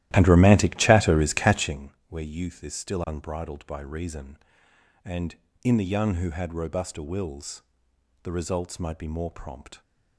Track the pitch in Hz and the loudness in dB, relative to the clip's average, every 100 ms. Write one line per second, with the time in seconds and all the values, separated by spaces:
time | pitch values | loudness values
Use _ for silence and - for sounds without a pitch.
0 | _ 98 90 87 98 101 87 - - 110 | _ 4 8 10 10 8 4 -2 6 6
1 | - 80 76 - 107 104 - 71 69 _ | 6 4 2 2 0 0 -2 -8 -12 _
2 | _ 82 78 78 90 - 76 - - 95 | _ -12 -10 -8 -10 -10 -14 -14 -8 -6
3 | 82 76 80 78 80 73 - 71 71 78 | -6 -8 -8 -10 -10 -12 -12 -12 -10 -8
4 | 87 78 67 73 _ _ _ _ _ _ | -8 -10 -14 -20 _ _ _ _ _ _
5 | - 87 85 - _ _ 123 117 92 101 | -8 -6 -6 -10 _ _ 0 0 0 -2
6 | 107 85 90 80 87 82 80 90 90 - | -2 -2 -4 -6 -8 -6 -6 -6 -8 -12
7 | 73 95 87 71 - - _ _ _ _ | -8 -8 -8 -10 -16 -18 _ _ _ _
8 | _ _ - 87 82 90 - - 85 80 | _ _ -8 -6 -4 -4 -6 -8 -8 -8
9 | 80 80 85 - - 65 - - _ _ | -8 -8 -8 -10 -16 -16 -20 -20 _ _
10 | _ | _